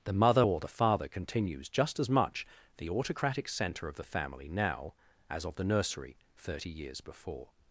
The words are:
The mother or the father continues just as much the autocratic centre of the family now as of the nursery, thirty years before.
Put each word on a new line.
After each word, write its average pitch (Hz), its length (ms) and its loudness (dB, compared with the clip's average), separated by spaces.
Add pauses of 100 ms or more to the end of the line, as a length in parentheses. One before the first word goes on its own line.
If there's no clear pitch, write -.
The 101 100 -4
mother 120 300 8
or 95 180 6
the - 80 -4
father 107 400 2
continues 87 640 -4
just - 300 0
as 127 100 0
much 127 380 2 (300)
the 80 120 -6
autocratic 135 600 -2
centre 85 380 -4
of 73 80 -8
the - 80 -10
family 67 440 -4
now 80 460 -2 (360)
as 80 160 -4
of 87 100 -6
the 95 80 -4
nursery, 92 540 0 (200)
thirty 80 320 -8
years 73 320 -10
before. - 480 -12 (220)